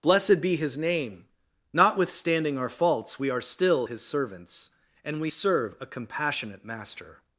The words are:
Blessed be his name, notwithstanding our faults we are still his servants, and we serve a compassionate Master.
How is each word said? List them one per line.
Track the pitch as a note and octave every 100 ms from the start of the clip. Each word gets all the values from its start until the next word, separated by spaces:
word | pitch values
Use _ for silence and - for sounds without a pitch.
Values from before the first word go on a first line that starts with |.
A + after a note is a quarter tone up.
Blessed | D3+ G3 G3 F3+
be | F3
his | D#3+ D3+ C3
name, | E3 F3 B2 F2+ _ _ _ _ _
notwithstanding | D#3+ G3 G3 F3 - E3+ E3 D#3 C3+
our | B2
faults | - E3+ B2+ A2+ -
we | C3+
are | B2+
still | - - F#3 D3+
his | A#2 A2+
servants, | - D3 B2 F#2 F2 - - _ _ _
and | D3+ D#3
we |
serve | D#3 - G3 E3 A2 -
a |
compassionate | C3 B2+ A2+ - D3 C3+ A2+ G2
Master. | G#2+ A2+ G#2 - E2 - _